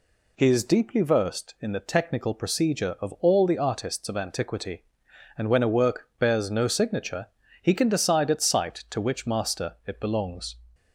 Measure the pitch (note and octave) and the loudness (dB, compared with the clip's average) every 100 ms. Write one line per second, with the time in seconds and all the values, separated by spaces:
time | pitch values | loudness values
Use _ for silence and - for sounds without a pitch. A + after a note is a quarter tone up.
0 | _ _ _ - C3 B2 A2+ G#3+ A3+ A3+ | _ _ _ 2 4 4 4 2 2 -2
1 | D3+ C#3+ F#2 - - - A2 G2 - E3+ | 2 2 2 -4 -14 -10 -6 -6 0 -2
2 | - B2 A2+ G#2+ - - D#3+ C#3+ F#2+ - | 0 -4 -2 -4 -6 0 0 0 -4 -4
3 | G2+ - F3 G3 F#3 D3+ C#3 A2+ F2+ - | -8 0 4 4 4 2 -2 -2 -6 -8
4 | - G2+ F#2 - - A2 G2 E2+ _ _ | -6 -6 -6 -6 -6 -6 -8 -10 _ _
5 | _ - - - A2 B2 A#2 A#2 B2 - | _ -20 -18 -6 0 2 2 2 2 0
6 | - _ A#2+ A2+ G2+ G#2+ B2 - A3 F3+ | -14 _ 0 2 0 0 0 0 -2 -2
7 | - F2+ G#2 _ _ - - F#3+ B3 F#3+ | -6 -10 -12 _ _ -2 0 2 2 2
8 | - D#3+ C#3+ D3+ - A2 E2+ - - - | 2 2 2 2 2 0 -2 -10 -6 -2
9 | G#2+ C3 A#2 A2+ G#2 - E2+ - - - | -2 -2 -2 -2 -2 -4 -6 -8 -12 -6
10 | G#2+ A2 F#2+ F2+ - - - _ _ | -2 -2 -2 -8 -14 -16 -20 _ _